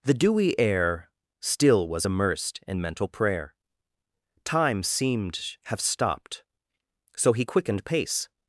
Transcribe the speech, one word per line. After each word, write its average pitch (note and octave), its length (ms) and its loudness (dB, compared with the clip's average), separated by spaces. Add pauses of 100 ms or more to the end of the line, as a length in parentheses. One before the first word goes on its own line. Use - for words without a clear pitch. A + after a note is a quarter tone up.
The C#3 100 2
dewy G3 460 2
air F2 520 0 (300)
Still A2+ 460 4
was E2 180 -4
immersed F#2+ 640 0
in F#2 140 -4
mental E2+ 260 -4
prayer. F#2 460 -4 (920)
Time C#3 400 0
seemed A2+ 800 -2
have - 160 -8
stopped. - 640 -4 (720)
So - 180 4
he A#2+ 120 0
quickened - 400 -2
pace. - 460 -4 (200)